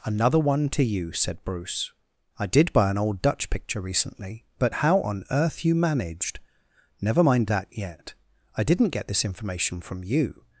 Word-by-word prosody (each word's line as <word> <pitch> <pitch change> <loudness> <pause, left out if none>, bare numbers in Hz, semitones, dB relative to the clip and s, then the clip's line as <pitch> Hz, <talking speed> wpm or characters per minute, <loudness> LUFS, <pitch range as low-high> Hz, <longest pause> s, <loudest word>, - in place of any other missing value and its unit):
"Another 115 +8 +3
one 145 -1 +2
to 140 0 +2
you," 95 -8 -2
said - - -1
Bruce. 90 -2 -4 0.5
"I 100 - -3
did 150 - +5
buy 100 - +5
an 100 - -1
old 105 -2 -2
Dutch - - +1
picture 105 - -5
recently. 105 +3 -3
But 125 -3 +1
how 175 +6 +4
on 100 -3 -5
earth 155 +4 0
you 165 - +4
managed" 130 - -1 0.6
"Never 110 - +3
mind 125 -7 +4
that 100 -3 -1
yet. 95 -8 -10 0.4
I - - +1
didn't 180 - +4
get - - -5
this 100 +1 +2
information 90 -3 -3
from 90 +2 -10
you. 130 +6 -2
110 Hz, 175 wpm, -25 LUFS, 95-145 Hz, 0.6 s, did